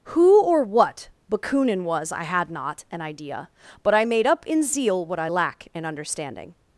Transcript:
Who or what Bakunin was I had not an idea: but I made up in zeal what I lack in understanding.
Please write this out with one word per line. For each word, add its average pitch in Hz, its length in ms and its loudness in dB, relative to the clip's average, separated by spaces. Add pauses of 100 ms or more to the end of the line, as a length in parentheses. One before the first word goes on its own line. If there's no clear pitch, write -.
Who 381 360 6
or 339 220 2
what 208 460 0 (220)
Bakunin 214 520 -2
was 165 280 -4
I 170 120 -8
had 170 260 -2
not 151 420 -10
an 170 100 -10
idea: 151 480 -12 (340)
but 208 100 4
I 214 120 4
made 226 220 0
up 240 180 0
in 311 180 0
zeal 220 420 0
what 170 140 -6
I 160 100 -4
lack 170 480 -4
in 165 100 -8
understanding. 147 720 -10 (220)